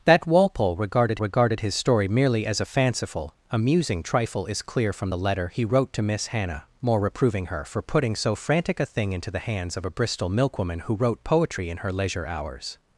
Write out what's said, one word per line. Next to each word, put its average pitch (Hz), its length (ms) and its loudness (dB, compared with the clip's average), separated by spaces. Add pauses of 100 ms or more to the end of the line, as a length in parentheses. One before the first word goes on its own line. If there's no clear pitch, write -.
That 170 200 8
Walpole 160 520 4
regarded 107 420 0
regarded 110 420 2
his 104 160 -4
story 107 320 2
merely 113 400 2
as 107 120 -2
a 101 60 0
fanciful, 117 720 -2 (160)
amusing 120 500 2
trifle 113 460 -2
is 104 160 -6
clear 110 280 0
from 95 200 -4
the 92 80 -2
letter 92 320 -2
he 120 160 -2
wrote 127 280 2
to 113 100 -2
Miss 104 240 -2
Hannah 87 360 -4 (180)
More 117 200 2
reproving 104 460 0
her 78 180 -6
for - 160 -6
putting 127 340 0
so 110 220 0
frantic 170 420 0
a 147 60 0
thing 104 260 -2
into 95 200 -4
the 90 140 -6
hands 90 300 -4
of 87 100 -6
a 92 60 -4
Bristol 107 380 -2
milkwoman 92 540 0
who 113 120 -2
wrote 113 300 -2
poetry 156 440 0
in 85 100 -6
her 101 120 -4
leisure 92 340 -2
hours. 73 540 -10 (180)